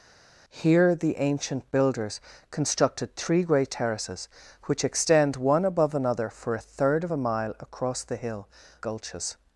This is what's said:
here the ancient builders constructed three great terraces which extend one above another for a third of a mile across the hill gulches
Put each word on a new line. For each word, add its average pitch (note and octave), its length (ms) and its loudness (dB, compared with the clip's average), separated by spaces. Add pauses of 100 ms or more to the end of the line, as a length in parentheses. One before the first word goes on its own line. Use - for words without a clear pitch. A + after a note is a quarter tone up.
(480)
here E3+ 460 4
the D#3+ 220 0
ancient C#3+ 540 -2
builders B2+ 500 0 (300)
constructed - 640 -2
three F3 280 0
great C#3+ 260 2
terraces G#2+ 600 -6 (360)
which C#3+ 200 -2
extend D3 500 4
one C#3 300 2
above E3 280 2
another B2 360 0
for - 260 -6
a A2 60 -6
third C#3+ 420 0
of F3 100 -4
a E3 60 -2
mile A2 440 -2
across - 440 -6
the A#2+ 140 -8
hill A2 300 -8 (320)
gulches - 560 -8 (180)